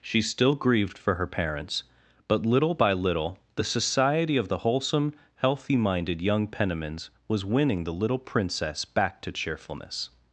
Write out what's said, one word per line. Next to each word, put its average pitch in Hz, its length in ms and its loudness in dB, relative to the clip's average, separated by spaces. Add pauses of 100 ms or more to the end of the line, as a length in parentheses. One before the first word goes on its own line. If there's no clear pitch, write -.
She - 200 0
still 127 340 2
grieved 117 420 2
for 95 180 0
her 87 120 -2
parents, 78 560 -4 (440)
but 107 180 2
little 135 280 4
by 110 200 4
little 90 440 0 (180)
the 110 80 -2
society 143 760 0
of 107 100 0
the 92 120 -2
wholesome, 139 560 0 (220)
healthy 135 400 0
minded 90 460 0
young 104 260 2
Penimans 82 640 -4 (180)
was 107 160 0
winning 107 400 0
the 82 100 -4
little 110 260 0
Princess 85 680 -2
back - 380 -2
to 90 80 -8
cheerfulness. - 800 -10 (240)